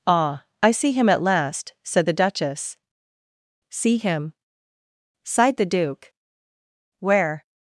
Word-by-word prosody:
'Ah, 155 -6 +1 0.2
I 215 - +8
see 275 +5 +1
him 255 -5 +3
at 180 - +4
last!' 170 -6 -1
said 180 -2 +1
the 170 - +1
Duchess. 160 -5 -2 0.9
'See 235 -1 +1
him!' 160 -8 -3 0.9
sighed 245 +3 +3
the 210 - +1
Duke. 170 -7 -3 0.9
'Where?' 185 -6 +1
180 Hz, 120 wpm, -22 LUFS, 155-215 Hz, 0.9 s, I